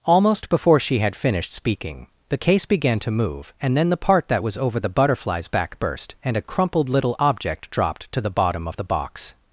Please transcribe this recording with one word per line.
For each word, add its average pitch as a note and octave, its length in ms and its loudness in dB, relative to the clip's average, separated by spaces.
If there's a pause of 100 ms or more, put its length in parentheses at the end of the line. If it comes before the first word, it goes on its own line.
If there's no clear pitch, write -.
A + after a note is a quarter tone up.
Almost G3+ 460 2
before E3 300 6
she C3 180 0
had G#2 180 0
finished G2 380 -2
speaking D2+ 540 -6 (220)
the C#3 80 -2
case F#3+ 280 2
began C3+ 320 2
to - 140 -4
move F2+ 480 -4
and C3 160 0
then D#3+ 140 2
the F3 80 0
part - 320 2
that A2 120 2
was G#2+ 160 -4
over B2 220 -2
the G2+ 100 -2
butterfly's G#2+ 600 0
back F2+ 300 -4
burst - 440 -6
and A#2 140 -2
a G#2 40 0
crumpled F3 460 0
little B2+ 320 0
object C3+ 500 -2
dropped - 440 -2
to B2 80 -2
the G#2 80 -2
bottom F2 400 0
of D#2+ 100 -8
the G#2 60 -6
box. D#2+ 500 -4 (200)